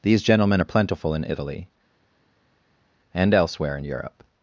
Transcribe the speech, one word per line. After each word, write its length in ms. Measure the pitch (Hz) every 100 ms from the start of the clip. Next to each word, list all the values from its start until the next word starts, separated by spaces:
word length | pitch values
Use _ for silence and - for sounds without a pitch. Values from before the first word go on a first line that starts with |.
These 200 | 101 110
gentlemen 380 | - 110 101 98
are 80 |
plentiful 500 | 82 110 98 - 80
in 100 | 78
Italy, 440 | - 76 71 69 92 _ _ _ _ _ _ _ _ _ _ _ _ _ _
and 200 | 87 98
elsewhere 420 | 101 85 - 76 71
in 80 |
Europe. 400 | 71 64 - _ _ _